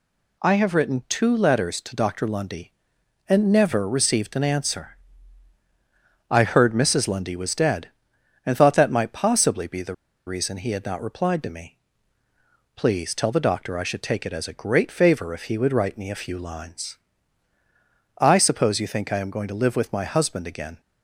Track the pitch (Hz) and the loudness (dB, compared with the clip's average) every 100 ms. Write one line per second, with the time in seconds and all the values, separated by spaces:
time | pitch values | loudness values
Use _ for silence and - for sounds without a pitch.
0 | _ _ _ _ 175 202 214 170 135 131 | _ _ _ _ 2 2 2 2 0 -2
1 | - - 226 240 180 120 90 - - 120 | -4 -2 0 4 4 4 0 -6 -10 -2
2 | 107 - 113 104 98 85 - _ _ _ | -2 -2 -4 -4 -6 -10 -14 _ _ _
3 | _ _ - 196 208 214 196 110 98 131 | _ _ 2 2 6 4 4 2 0 0
4 | - 120 104 135 143 143 - 92 - - | 2 0 0 -2 0 0 -2 -8 -12 -20
5 | _ - - - _ _ _ _ _ _ | _ -20 -20 -20 _ _ _ _ _ _
6 | _ _ _ 117 110 139 120 113 151 151 | _ _ _ 4 6 6 6 4 0 0
7 | 117 95 92 90 92 - 160 92 - _ | -2 -4 -6 -8 -6 0 0 0 -8 _
8 | _ _ _ _ - 123 143 151 147 117 | _ _ _ _ -6 6 6 6 4 2
9 | 110 - 214 233 - 90 85 92 90 92 | -2 -2 0 2 0 0 -6 -8 -8 -12
10 | _ _ - 92 - 95 117 101 98 87 | _ _ -10 -6 -6 -6 -6 -6 -6 -8
11 | 110 - 180 175 113 82 82 _ _ _ | -8 -4 -2 -2 -6 -12 -16 _ _ _
12 | _ _ _ _ _ _ _ - 127 95 | _ _ _ _ _ _ _ -2 0 0
13 | 80 - 110 156 131 87 - 90 90 107 | -6 -4 -2 0 0 -2 -4 -6 -6 -8
14 | - 113 98 85 - - 98 131 247 - | -6 -6 -4 -8 -10 -12 0 0 0 4
15 | 175 160 85 85 - 110 131 127 98 107 | 4 4 -2 -10 -6 -2 0 0 -2 -6
16 | 95 101 - 90 87 80 82 85 - - | -10 -8 -8 -8 -8 -10 -14 -12 -14 -14
17 | _ _ _ _ _ _ _ _ _ _ | _ _ _ _ _ _ _ _ _ _
18 | _ - 135 185 - - 113 101 107 110 | _ 2 4 6 4 2 0 0 -4 -6
19 | 101 101 98 107 101 101 123 120 113 101 | -4 -4 -4 -6 -8 0 0 0 -4 -4
20 | 92 156 156 98 85 82 78 85 _ _ | 0 0 0 -4 -10 -10 -12 -12 _ _